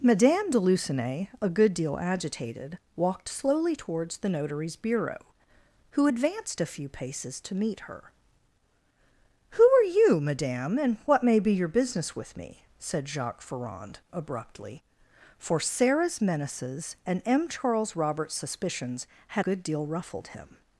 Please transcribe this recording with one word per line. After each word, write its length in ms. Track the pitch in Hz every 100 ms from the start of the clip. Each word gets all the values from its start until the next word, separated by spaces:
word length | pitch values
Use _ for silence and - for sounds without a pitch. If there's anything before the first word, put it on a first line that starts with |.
Madame 460 | 247 202 247 359 415
de 80 | 247
Lucenay, 720 | 185 185 - 135 123 135 196 -
a 60 | 202
good 260 | 170 214
deal 200 | 175 156 143
agitated, 800 | 175 185 156 - 120 117 135 180 _
walked 340 | - 180 185 -
slowly 460 | - 269 302 339
towards 420 | 320 - 165 165 -
the 120 | 202
notary's 460 | 165 147 147 160
bureau, 440 | - 220 226 147 - _ _ _ _ _ _ _
who 160 | -
advanced 560 | 285 233 294 415 - -
a 120 | 165
few 140 | - 139
paces 540 | - 127 - - -
to 120 | -
meet 280 | 190 220 190
her. 320 | - - - _ _ _ _ _ _ _ _ _ _ _ _ _ _
"Who 120 | -
are 200 | 480 523
you, 380 | 403 370 440 175
madame; 580 | 147 143 139 123 135 254
and 200 | 269 214
what 200 | - 277
may 160 | 240 220
be 120 | 202
your 140 | 196 175
business 480 | 220 262 175 -
with 220 | - - -
me?" 260 | 85 - _ _
said 300 | - 160 139
Jacques 320 | 143 120 -
Ferrand, 580 | - 131 120 92 104 - _
abruptly; 680 | 175 151 123 - - 101 127 _ _ _ _ - _
for 220 | - 165
Sarah's 640 | - - 247 294 339 -
menaces 720 | 202 156 143 - 127 135 - -
and 160 | - 185
M. 240 | - 269 330
Charles 480 | - 254 226 214 165
Robert's 380 | 151 151 156
suspicions 680 | - 151 - 180 - 123 123 - _ _
had 180 | -
good 180 | 185 190
deal 240 | 180 151 147
ruffled 420 | 165 - - -
him. 300 | - 65 - _